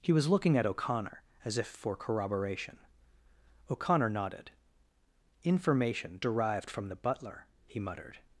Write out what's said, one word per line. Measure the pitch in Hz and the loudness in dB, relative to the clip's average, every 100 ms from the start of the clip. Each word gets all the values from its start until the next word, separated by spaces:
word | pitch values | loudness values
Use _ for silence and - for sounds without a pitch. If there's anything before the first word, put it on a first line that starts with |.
He | - | 4
was | 156 147 | 4 4
looking | 190 175 135 | 4 4 4
at | |
O'Connor | 110 95 - 120 101 - _ _ | 4 0 -2 -2 -2 -10 _ _
as | 117 110 | -4 -4
if | 107 | -4
for | - 113 | -4 -4
corroboration. | 95 - 110 101 101 98 95 - - - - - - - - - - - | -4 -2 -2 0 -2 -2 -4 -8 -12 -20 -20 -20 -20 -20 -20 -20 -20 -8
O'Connor | 135 - 170 113 | -4 2 2 4
nodded. | 104 98 95 - _ _ _ _ _ _ _ _ _ | 0 -4 -6 -16 _ _ _ _ _ _ _ _ _
"Information | 170 180 165 135 120 - - 92 | 0 2 4 2 2 -2 -8 -4
derived | 123 113 110 104 - | -2 0 0 -2 -4
from | - 98 | -8 -8
the | |
butler," | 92 123 135 107 - - _ _ | -2 -2 -2 -6 -14 -20 _ _
he | 110 | -6
muttered. | 95 82 71 - - _ | -6 -6 -12 -16 -20 _